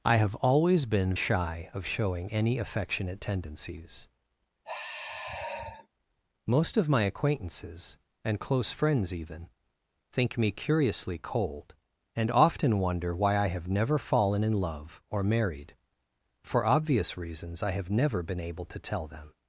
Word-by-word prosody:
"I 115 - +6
have 105 -2 +3
always 150 +5 +4
been 95 -4 +1
shy 90 -3 -1
of 95 -3 -6
showing 90 +2 -2
any 115 +3 +1
affectionate 100 -3 -3
tendencies. 85 -3 -5 2.4
Most 150 - +3
of 190 -9 +3
my 130 -7 +5
acquaintances 95 - -2 0.2
(and 105 -2 -2
close 130 -5 +1
friends 130 - +1
even) 80 0 -10 0.6
think 125 -2 0
me 110 -3 +3
curiously 100 - +2
cold, - - -4 0.4
and 115 0 +1
often 145 - +5
wonder 90 -2 -1
why 100 +1 +3
I 100 0 +3
have 90 0 -5
never 110 +10 +2
fallen 105 -4 +2
in 110 -2 +1
love 80 -3 -6
or 100 -2 -2
married. 100 -9 0 0.7
For - - +1
obvious 145 -1 +4
reasons 85 0 -5
I 105 - 0
have 95 -1 -5
never 115 -3 +2
been 90 +1 -5
able 85 +1 -7
to - - -11
tell 80 - -3
them. 75 -1 -16
100 Hz, 140 wpm, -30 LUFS, 85-115 Hz, 2.4 s, I